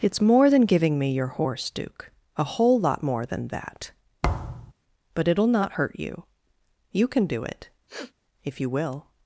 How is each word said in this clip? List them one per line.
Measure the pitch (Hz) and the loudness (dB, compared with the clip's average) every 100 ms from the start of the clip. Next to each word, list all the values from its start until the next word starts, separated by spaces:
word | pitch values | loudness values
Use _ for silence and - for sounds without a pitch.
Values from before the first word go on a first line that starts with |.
"It's | 202 - | 0 2
more | 208 247 277 | 4 6 6
than | 277 | 6
giving | 226 175 160 147 | 6 4 4 2
me | 139 | 0
your | 131 131 - | -2 -4 -2
horse, | 131 123 - | -4 -4 -8
Duke; | - - - - _ _ | -8 -10 -14 -20 _ _
a | - | -6
whole | 147 - 240 254 | -6 2 4 4
lot | 165 - | 2 -2
more | 143 120 | -2 -4
than | 123 98 120 | -4 -6 -6
that, | - - - - _ _ _ - - - - - _ _ _ _ | -8 -10 -14 -18 _ _ _ -2 -2 -8 -14 -16 _ _ _ _
but | - 160 | -2 0
it'll | 170 226 | 2 2
not | 233 196 - | 2 0 -2
hurt | 143 - | -4 -4
you | - - - _ _ _ _ _ _ | -10 -10 -16 _ _ _ _ _ _
you | 185 254 | -2 0
can | 262 180 | 0 0
do | 117 | -4
it, | 123 - - _ _ - 277 _ _ _ | -6 -12 -18 _ _ -16 -16 _ _ _
if | - - | -12 -6
you | 131 | -4
will." | 135 156 135 _ _ | -2 -4 -8 _ _